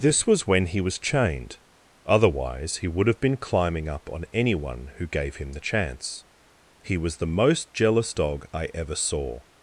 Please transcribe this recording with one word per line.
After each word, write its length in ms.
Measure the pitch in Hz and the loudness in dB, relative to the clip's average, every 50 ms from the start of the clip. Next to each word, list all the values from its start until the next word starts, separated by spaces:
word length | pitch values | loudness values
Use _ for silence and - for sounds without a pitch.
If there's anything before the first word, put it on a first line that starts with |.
This 240 | 120 143 147 - - | 4 4 2 4 4
was 220 | 233 214 175 - | 4 4 4 4
when 180 | 98 95 92 92 | 2 4 4 4
he 160 | 85 85 98 | 2 0 0
was 160 | 90 92 - | 0 -2 -2
chained 640 | - - - - 139 123 98 73 64 60 - - - _ _ _ _ _ _ _ _ _ | -4 -4 -2 0 2 2 2 0 -4 -8 -12 -16 -20 _ _ _ _ _ _ _ _ _
otherwise 720 | - 101 110 110 95 76 67 64 64 64 65 73 - - | 2 6 6 6 6 4 2 -4 -4 -6 -6 -6 -6 -6
he 100 | - - | -4 -4
would 180 | 90 80 90 101 | -2 2 2 4
have 140 | 117 113 - | 4 4 2
been 180 | - 131 135 | 2 0 0
climbing 500 | - - - - 95 87 85 82 80 78 | 0 -2 0 2 2 2 2 0 -2 -4
up 220 | 78 73 71 _ - | -4 -6 -8 _ -10
on 140 | - 82 85 - - | -10 -10 -10 -4 -2
anyone 600 | 110 120 123 101 78 73 67 60 60 64 69 - | 0 2 2 2 0 -2 -6 -8 -8 -12 -14 -8
who 240 | - 87 80 - 78 | -8 -8 -4 -2 -2
gave 160 | 71 71 - | -2 -2 -6
him 160 | - 73 69 | -8 -10 -10
the 160 | 69 73 - | -10 -8 -6
chance. 580 | - - 107 92 69 62 - - - - - - _ _ _ _ _ _ _ _ _ _ _ | -2 -2 -2 -2 -2 -6 -8 -10 -12 -12 -12 -18 _ _ _ _ _ _ _ _ _ _ _
He 160 | - - 101 | -4 -2 -2
was 200 | 85 80 85 80 | 0 0 -2 -2
the 200 | - - 82 82 | -2 -4 -2 2
most 340 | 92 113 147 165 - - _ | 2 4 4 2 0 -4 _
jealous 440 | - - 110 110 110 113 113 - | 0 2 2 4 4 2 0 0
dog 340 | - - 80 73 73 69 - - | -2 0 0 0 -2 -6 -10 -8
I 160 | - 80 80 - | -6 -6 -6 -6
ever 220 | - 82 80 73 76 | -6 -8 -6 -6 -4
saw. 460 | - - - 87 76 69 64 60 58 - _ _ _ | -4 -4 -2 -2 -4 -4 -6 -8 -10 -14 _ _ _